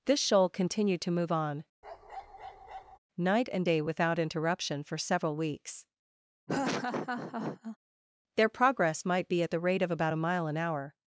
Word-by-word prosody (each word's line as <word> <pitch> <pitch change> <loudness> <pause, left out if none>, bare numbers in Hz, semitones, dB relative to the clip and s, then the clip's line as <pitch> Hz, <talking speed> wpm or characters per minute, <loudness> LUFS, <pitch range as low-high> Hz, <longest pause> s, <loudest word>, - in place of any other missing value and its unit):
This 270 +3 +4
shoal 195 -8 +5
continued 190 +1 0
to 180 - -2
move 175 0 0
on, 155 -2 -1 1.5
night 200 +9 +2
and 185 -2 -1
day 165 -3 +3
without 165 +2 0
interruption 160 -2 -1
for 160 +1 -7
several 165 -1 -1
weeks. 155 -2 -6 2.5
Their 220 0 +5
progress 205 - +3
might 180 0 +1
be 175 -2 +1
at 165 - -1
the 170 - -1
rate 180 +2 +1
of 180 - +1
about 160 -1 0
a 160 0 -2
mile 175 0 0
an 150 0 -3
hour. 155 -4 -3
170 Hz, 145 wpm, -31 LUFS, 160-185 Hz, 2.5 s, shoal